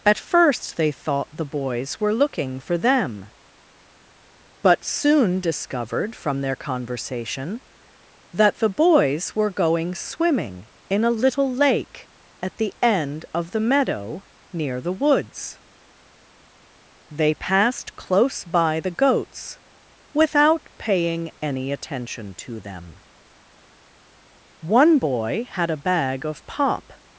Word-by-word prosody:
At 210 0 +6
first 340 -7 +3
they 155 -2 +2
thought 140 0 -3
the 155 +1 -5
boys 135 -2 -4
were 210 -1 +1
looking 215 - -1
for 175 +6 -2
them; 170 - +1 1.4
but - - +5
soon 285 - +3
discovered 165 - -3
from 140 -3 -3
their 135 -1 -2
conversation 125 - -6 0.7
that 210 -1 +4
the 220 - +2
boys 195 - +3
were 215 -1 +1
going 165 0 0
swimming 185 - -2 0.2
in 205 +4 +2
a 235 0 +2
little 265 +2 +2
lake 280 +2 0 0.3
at 185 - -6
the 220 -2 -2
end 160 -10 +1
of 170 +1 -3
the 220 - -1
meadow 220 - 0 0.3
near 145 -8 -4
the 175 +7 -3
woods. 285 +9 0 1.5
They 155 0 +1
passed 205 +9 +1
close 215 +9 +1
by 165 -2 +1
the 185 +3 -4
goats 270 +9 0 0.5
without 310 +1 +4
paying 170 -5 -1
any 135 -2 -3
attention 120 -8 -7
to 115 +1 -10
them. 90 -6 -14 1.6
One 260 - +6
boy 135 - -1
had 170 -2 -2
a 155 -3 -4
bag 150 -6 0
of 155 0 -7
pop 285 -1 -2
170 Hz, 120 wpm, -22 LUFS, -, 1.6 s, At